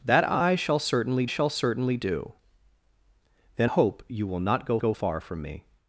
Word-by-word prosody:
"That - - +6
I 180 +1 +3
shall 155 -4 +1
certainly 130 -3 +1
shall 150 +4 0
certainly 125 -2 0
do." 115 -6 -4 1.2
"Then - - +3
hope - - +2
you 105 -4 -4
will 90 -2 -5
not 105 +8 0
go 115 -2 +1
go 110 -2 +2
far 95 -7 -2
from 85 -2 -10
me." - - -12
120 Hz, 175 wpm, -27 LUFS, 100-130 Hz, 1.2 s, That